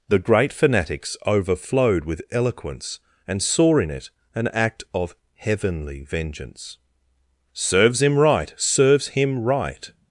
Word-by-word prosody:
The - - +4
great - - +3
fanatics - - 0
overflowed 100 - +1
with 80 -1 -6
eloquence, 115 - -4 0.3
and 95 +2 -4
saw 165 - +4
in 90 - +1
it 65 -3 -10 0.3
an 115 +1 -2
act 115 0 -2
of 90 0 -5 0.2
Heavenly 80 -9 -5
vengeance. 75 -1 -9 0.8
"Serves 120 - +3
him 145 0 +3
right! 150 0 +3
Serves 140 0 +4
him 135 -1 -1
right!" 130 +3 -3
110 Hz, 125 wpm, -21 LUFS, 85-135 Hz, 0.8 s, The